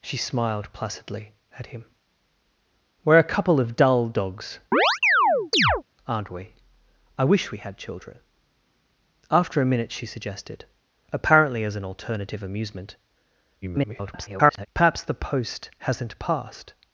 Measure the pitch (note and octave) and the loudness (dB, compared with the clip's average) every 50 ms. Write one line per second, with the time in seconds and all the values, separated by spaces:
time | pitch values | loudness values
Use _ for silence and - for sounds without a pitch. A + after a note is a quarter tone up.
0 | - - - B2 - - - B2 A#2 A2+ G#2+ G#2 G#2 - - - A2+ G2+ - - | -8 -8 -6 -6 -6 -2 -2 0 0 0 -2 -4 -6 -10 -10 -8 -8 -8 -8 -10
1 | - - G#2+ G#2+ G#2 - _ _ _ _ - - A2+ - - A2+ A2 _ _ _ | -10 -12 -10 -10 -12 -16 _ _ _ _ -14 -14 -14 -12 -12 -16 -16 _ _ _
2 | _ _ _ _ _ _ _ _ _ _ _ _ _ _ _ _ _ _ _ _ | _ _ _ _ _ _ _ _ _ _ _ _ _ _ _ _ _ _ _ _
3 | _ D#3 D#3 E3 D#3 - - - F3 - E3 C#3 B2 A#2 A2+ - C#3 C3 C3 B2 | _ 6 8 8 6 6 0 0 2 4 4 4 2 0 4 4 6 6 6 4
4 | A#2 A#2 A2+ A2 G2 F#2+ F#2 G#2 - - - - _ _ - - - - B5+ - | 2 0 -2 -2 -2 -2 -6 -10 -14 -14 -14 -16 _ _ 2 4 4 2 2 0
5 | - - - - A#5+ G5+ E5 B4+ G4+ D4+ - - - B5+ E5+ G4+ - _ _ _ | 0 2 4 4 4 4 2 2 0 0 0 2 2 2 2 0 -4 _ _ _
6 | _ - A#2 G#2+ G2+ - F#2+ F2 F#2+ - - _ _ _ _ _ _ _ _ _ | _ -4 -4 -4 -4 -6 -10 -10 -12 -12 -18 _ _ _ _ _ _ _ _ _
7 | _ _ _ - C3 C#3 G3 F#3 - - - G2+ - G2+ G2 - - - F#2+ F#2 | _ _ _ 0 4 4 4 2 2 -4 -8 -10 -10 -12 -12 -12 -12 -10 -10 -10
8 | - - - - _ _ _ _ _ _ _ _ _ _ _ _ _ _ _ _ | -12 -16 -20 -20 _ _ _ _ _ _ _ _ _ _ _ _ _ _ _ _
9 | _ _ _ _ _ _ D3+ E3+ F3 - - D3+ C3 C3 B2+ A#2+ A#2 - - - | _ _ _ _ _ _ 2 2 2 2 0 2 2 4 2 0 0 -4 -6 -10
10 | A#2+ G#2+ - A2 - G#2 G2 - - - G#2+ _ - _ _ _ _ _ _ _ | -10 -10 -10 -10 -8 -8 -10 -10 -12 -14 -16 _ -16 _ _ _ _ _ _ _
11 | _ _ - B2+ - - D#3 D#3 D#3 C#3+ B2 A2+ G#2+ G#2+ G#2 G#2 G2 F#2+ F#2+ - | _ _ -8 -4 4 6 8 8 8 4 0 -2 -2 -2 -2 -4 -6 -8 -10 -10
12 | - - A2+ G2+ G2+ F#2 - G2+ G2+ F#2+ G2 G#2+ A2 G2+ - F#2 F#2+ - - _ | -6 -4 -4 -4 -4 -6 -6 -8 -6 -6 -4 -6 -6 -6 -8 -12 -12 -14 -18 _
13 | _ _ _ _ _ _ _ _ _ _ _ _ - F#2 F2 C#3+ C#3 G#2+ G#2+ - | _ _ _ _ _ _ _ _ _ _ _ _ -10 -4 -2 -2 -2 -4 -4 -10
14 | G2+ G2 - - - - G2+ F#2+ D3 D3 - - G2+ _ _ - F3 E3 - - | -10 -10 -10 -12 -12 -10 0 4 4 4 4 2 -14 _ _ 2 2 2 2 0
15 | - - C3+ - - - - C3 A#2 - - - - - - _ - - B2 - | -8 -8 -6 -6 -4 -4 -2 -2 -2 -4 -8 -14 -14 -18 -18 _ -4 -4 -4 -2
16 | B2 A2+ - _ - - E3 C3+ A2 A2 - - - - - _ _ _ | -6 -10 -10 _ -4 -4 -4 -4 -4 -10 -16 -18 -20 -20 -20 _ _ _